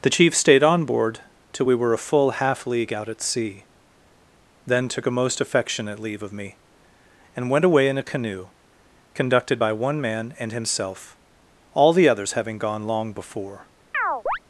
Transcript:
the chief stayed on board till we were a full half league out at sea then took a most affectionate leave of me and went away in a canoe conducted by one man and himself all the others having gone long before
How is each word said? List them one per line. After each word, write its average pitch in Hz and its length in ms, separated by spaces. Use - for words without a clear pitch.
the - 80
chief 170 260
stayed 139 300
on 165 220
board 113 340
till 131 140
we 127 100
were 117 180
a 110 60
full 139 340
half 131 360
league 120 260
out 107 160
at 110 120
sea 104 420
then 123 240
took 120 200
a 123 140
most 127 200
affectionate 110 560
leave 107 240
of 98 100
me 101 260
and 123 140
went 151 160
away 143 220
in 135 100
a 135 120
canoe 101 400
conducted 127 440
by 110 140
one 135 300
man 113 360
and 113 140
himself 110 640
all 147 220
the 170 160
others 101 240
having 110 240
gone 107 280
long 110 280
before 98 560